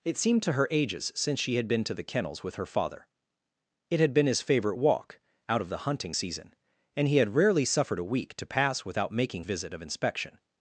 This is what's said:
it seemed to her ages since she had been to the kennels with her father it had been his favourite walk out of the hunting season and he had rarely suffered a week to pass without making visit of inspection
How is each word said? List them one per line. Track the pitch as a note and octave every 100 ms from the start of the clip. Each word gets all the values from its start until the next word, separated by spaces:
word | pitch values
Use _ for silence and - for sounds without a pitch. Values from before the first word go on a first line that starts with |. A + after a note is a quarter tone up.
it | E3 D#3
seemed | A3+ A#3
to | G3+
her | C3 C3+
ages | D#3 C3+ E2+ -
since | - - C3+
she | -
had | A#2+ A2
been | A2+
to | G#2+
the | F2
kennels | E2+ B2+ E2 -
with | F#2
her | -
father | F2+ - D#2+ D2 - _ _ _ _ _ _ _ _
it | E3
had | D#3
been | C3+
his | C#3+ A2+
favourite | - C3 G#2 G2
walk | C#3+ - - - _ _ -
out | A2+
of | F2
the | F2
hunting | - C#3+ F2
season | D#2 F#2 D#2+ - _ _ _ _
and | - D3
he | C#3+
had | G#2+
rarely | A#2 G#3 F3+
suffered | B2+ - C3+ F2+
a |
week | F2+ B2+ -
to | - -
pass | C3 C#3 C3
without | G2 F#2 G2
making | A2 C3 F2+
visit | E2 F2+ E2+
of | F2
inspection | D#2+ - B2 - - _ _ _